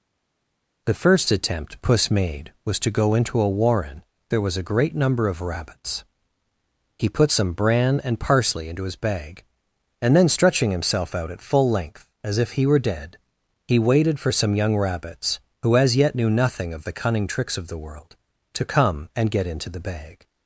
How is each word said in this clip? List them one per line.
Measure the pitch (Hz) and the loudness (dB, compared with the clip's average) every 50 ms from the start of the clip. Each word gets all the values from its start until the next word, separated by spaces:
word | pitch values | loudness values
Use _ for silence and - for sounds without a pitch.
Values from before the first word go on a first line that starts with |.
| _ _ _ _ _ _ _ _ _ _ _ _ _ _ _ _ _ | _ _ _ _ _ _ _ _ _ _ _ _ _ _ _ _ _
The | - 107 - - | -2 -2 2 4
first | 175 190 175 - - | 4 4 4 4 0
attempt | 110 95 - - 90 80 73 - - - | 0 0 0 -4 -4 -6 -6 -10 -14 -6
Puss | - - 123 107 - - | 0 2 2 2 4 2
made | 107 101 92 85 76 71 73 - _ _ _ | 2 2 2 0 -4 -10 -12 -16 _ _ _
was | 110 101 - | -4 -4 -2
to | - 113 | -2 -2
go | 101 110 107 107 107 | 0 2 2 2 2
into | 117 120 - - 117 | 2 0 0 0 0
a | 107 | 2
warren, | 101 95 101 110 120 117 104 80 71 69 80 _ _ _ _ _ _ | 2 2 2 2 2 2 0 -2 -4 -12 -16 _ _ _ _ _ _
there | 117 113 | -2 0
was | 101 98 87 | 0 -2 -2
a | 95 | -4
great | 87 - 104 113 143 160 160 | -4 -2 0 0 0 0 0
number | 151 139 135 131 120 113 101 | -2 0 0 2 0 0 -2
of | 87 82 | -2 -4
rabbits. | 90 87 80 85 82 - - _ _ - - - - _ _ _ _ _ _ _ _ _ _ _ _ _ _ _ _ _ _ | -6 -6 -6 -8 -10 -12 -18 _ _ -10 -10 -10 -12 _ _ _ _ _ _ _ _ _ _ _ _ _ _ _ _ _ _
He | _ - | _ -4
put | 107 - - 151 147 | -2 2 2 2 2
some | - - 101 92 | 4 0 0 0
bran | 85 - 104 110 117 120 123 131 139 143 | -2 0 0 2 2 2 2 2 0 -2
and | - 127 117 - | -2 -4 -6 -4
parsley | - - 139 135 113 - - 85 80 | 0 2 2 2 2 0 -4 -4 -8
into | 80 82 92 95 | -8 -8 -6 -6
his | 95 - | -8 -6
bag; | _ - 107 101 87 78 76 90 - _ _ _ _ _ _ _ _ _ _ _ _ | _ -4 -4 -4 -4 -8 -12 -18 -20 _ _ _ _ _ _ _ _ _ _ _ _
and | - 120 139 | 2 4 6
then, | 175 185 151 | 6 6 4
stretching | - - 175 185 - - 127 107 | 4 4 4 4 4 2 0 0
himself | 95 87 87 - - 98 87 - - | 0 -2 -2 -2 -2 -2 -4 -4 -6
out | 90 82 80 | -8 -6 -8
at | 87 - | -10 -14
full | - - - 139 135 123 | -4 0 2 4 4 4
length, | 113 98 87 76 _ - - _ _ _ - | 2 0 -2 -6 _ -20 -20 _ _ _ -6
as | 107 101 110 | -4 -2 -2
if | 120 - | -2 -2
he | - 139 131 | 0 0 2
were | 139 147 143 | 4 2 2
dead, | 117 117 87 78 78 85 - _ _ _ _ _ _ _ _ _ _ - | 2 -2 -4 -4 -10 -16 -18 _ _ _ _ _ _ _ _ _ _ 2
he | 123 117 | 2 4
waited | 110 117 131 147 156 165 151 | 4 4 4 4 4 2 0
for | 143 - - | 0 -2 -2
some | - - 113 104 101 | 0 0 0 2 0
young | 104 104 110 107 | 0 2 0 0
rabbits, | 101 101 95 90 87 - 85 85 _ - - - - _ _ _ _ - | 0 0 -2 -2 -6 -8 -12 -14 _ -6 -6 -6 -6 _ _ _ _ 0
who | 117 117 | 2 4
as | 123 139 131 117 | 4 4 4 4
yet | 131 143 147 - | 2 2 2 0
knew | 123 113 110 | 0 0 2
nothing | 107 117 127 127 - - 92 85 82 | 2 2 0 0 -2 -4 -8 -6 -8
of | 80 78 | -8 -10
the | - 85 | -10 -10
cunning | - - 117 117 107 101 | -4 -2 -2 0 0 -2
tricks | 90 - - 123 - - | -2 -4 -6 -4 -4 -6
of | 98 85 | -8 -8
the | 80 85 | -8 -10
world, | 80 76 73 73 73 - _ - _ _ _ _ _ _ _ _ | -10 -10 -12 -14 -16 -20 _ -20 _ _ _ _ _ _ _ _
to | - 139 | -6 -6
come | - - 151 131 104 82 71 76 - _ | 0 2 2 2 2 0 -4 -10 -8 _
and | 120 113 107 | -2 -2 0
get | 101 101 92 | 0 -2 -2
into | 87 82 78 - - | -2 -6 -8 -8 -8
the | 85 87 | -10 -8
bag. | 85 95 90 80 76 73 - _ _ _ _ _ _ | -8 -8 -10 -10 -12 -16 -20 _ _ _ _ _ _